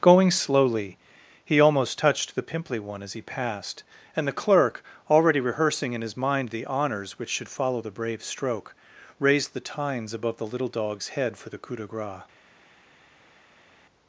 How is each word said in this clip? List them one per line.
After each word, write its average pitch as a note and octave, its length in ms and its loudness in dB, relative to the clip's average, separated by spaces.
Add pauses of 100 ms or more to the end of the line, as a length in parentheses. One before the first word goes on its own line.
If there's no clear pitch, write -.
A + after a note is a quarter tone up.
Going F#3 300 8
slowly, A#2 640 0 (480)
he D3+ 140 2
almost D3 400 4
touched - 340 0
the B2+ 80 -2
pimply D3 380 -6
one G2+ 240 -8
as G2 100 -12
he A2 80 -10
passed, A2+ 640 -8 (320)
and D3+ 120 -2
the C#3 40 -2
clerk, E3 520 4 (280)
already D#3 280 6
rehearsing C3 540 -2
in A#2 80 -6
his A2 160 -8
mind C3 320 -2
the A2+ 160 -8
honors C3 540 -4
which A2+ 100 -8
should - 200 -8
follow B2+ 320 -2
the G#2 100 -10
brave A2+ 320 -6
stroke, - 520 -6 (440)
raised C#3 340 2
the C3+ 60 -6
tines B2+ 520 -6
above A2+ 260 -4
the A2 100 -6
little B2 220 -4
dog's G#2+ 400 -4
head A#2+ 280 -4
for - 140 -16
the G#2 80 -12
coup - 160 -10
de A2 100 -10
grace. G2+ 360 -10 (1900)